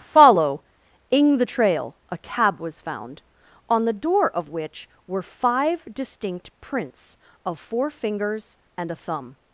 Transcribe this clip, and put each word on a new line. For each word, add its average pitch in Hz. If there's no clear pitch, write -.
Follow 185
ing 285
the 247
trail, 160
a 170
cab 202
was 165
found, 127
on 226
the 226
door 330
of 160
which 160
were 185
five 269
distinct 196
prints -
of 170
four 254
fingers 208
and 170
a 165
thumb. 135